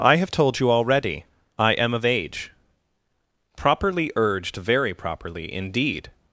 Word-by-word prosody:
I 150 - +8
have 185 +4 -1
told 135 -6 +2
you 125 -3 +3
already, 125 +4 +1 0.3
I 110 0 +5
am 120 +1 +1
of 120 0 -3
age." 120 +1 -1 1.0
"Properly 160 +2 +1
urged 95 -6 0
very 95 - 0
properly, 85 -1 -9
indeed. 95 +9 -3
120 Hz, 135 wpm, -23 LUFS, 100-140 Hz, 1.0 s, I